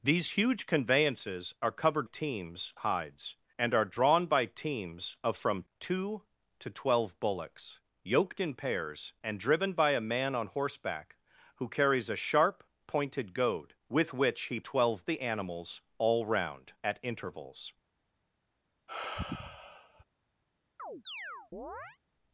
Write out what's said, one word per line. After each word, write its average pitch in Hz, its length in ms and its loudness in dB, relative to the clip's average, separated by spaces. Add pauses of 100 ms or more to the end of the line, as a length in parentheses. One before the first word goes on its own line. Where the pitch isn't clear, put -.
These 156 280 2
huge 226 340 2
conveyances 127 960 2
are 117 100 2
covered 151 380 2
teams 101 760 -6
hides, 85 580 -4 (220)
and 120 160 0
are 110 120 6
drawn 147 420 4
by 139 180 2
teams 98 800 -6
of 113 120 2
from 101 280 0 (160)
two 190 420 -4 (380)
to 120 100 -10
twelve 120 500 0
bullocks, 92 600 -4 (240)
yoked 147 360 2
in 160 140 -2
pairs, 87 600 -4 (100)
and 107 160 -4
driven 160 320 2
by 156 200 4
a 131 80 2
man 127 360 0
on 113 100 -2
horseback, 98 680 -6 (400)
who 123 120 -6
carries 135 400 2
a 107 80 -2
sharp 160 460 4 (240)
pointed 135 480 -2
goad, 101 400 0 (160)
with 156 240 2
which 127 280 2
he 117 180 -4
twelve 120 480 2
the 160 160 -2
animals 95 580 -4 (180)
all 113 280 4
round, 82 480 0 (100)
at 104 180 -2
intervals. 82 680 -8 (4000)